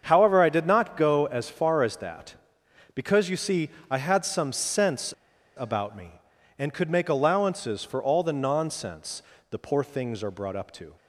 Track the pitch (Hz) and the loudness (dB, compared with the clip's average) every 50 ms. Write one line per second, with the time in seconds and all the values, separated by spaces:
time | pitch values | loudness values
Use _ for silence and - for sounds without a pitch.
0 | - - 165 175 214 208 190 185 175 160 151 165 160 175 202 226 220 - - - | 4 6 6 6 6 6 6 6 6 6 4 2 4 4 4 4 2 0 0 2
1 | 156 151 147 147 147 143 - 123 113 - - - 165 160 160 156 127 110 - - | 2 4 4 2 0 0 -2 -6 -6 -6 -4 -2 0 2 2 2 2 0 -2 -6
2 | 104 87 82 - - - - - _ _ _ _ _ _ _ _ - _ _ - | -10 -12 -12 -14 -18 -20 -20 -20 _ _ _ _ _ _ _ _ -20 _ _ -10
3 | - - 202 208 202 175 185 - - - 190 170 156 147 - - - _ 135 131 | 0 2 2 2 4 2 -4 -4 -2 -2 0 0 -2 -4 -8 -20 -6 _ -4 -4
4 | 135 170 190 196 - - - 180 156 135 123 - - - - - 208 190 139 123 | 2 2 2 2 2 -2 -4 -2 -4 -4 -4 -6 -4 -2 0 2 2 2 0 -2
5 | - - - _ _ _ _ _ _ _ _ - 127 110 113 104 101 101 104 101 | -8 -10 -12 _ _ _ _ _ _ _ _ -10 -6 -4 -2 -2 -4 -4 -8 -14
6 | 90 85 82 82 _ _ _ _ _ _ _ - 139 143 - - 180 156 165 175 | -16 -16 -20 -20 _ _ _ _ _ _ _ -6 -6 -6 -2 -4 -2 0 0 0
7 | 170 - 151 131 143 156 180 202 202 196 175 - - 120 104 98 - - - 131 | 0 0 0 2 2 2 2 2 2 0 -2 -4 -6 -6 -6 -6 -6 -6 -6 -4
8 | - 135 147 175 175 165 151 139 135 135 143 156 160 156 - - - 98 82 78 | 0 0 0 2 0 0 -2 -2 -2 0 0 0 -2 -4 -6 -8 -8 -10 -10 -10
9 | - - - - _ - - _ _ _ - - - - 147 143 135 - - 135 | -12 -12 -12 -12 _ -20 -20 _ _ _ -12 -12 -4 -2 -2 -2 -2 -2 -6 -6
10 | 127 120 113 98 107 101 92 98 98 98 95 98 92 - - - 87 76 80 _ | -4 -4 -6 -6 -6 -8 -6 -6 -8 -6 -6 -6 -10 -10 -14 -18 -18 -18 -18 _
11 | _ | _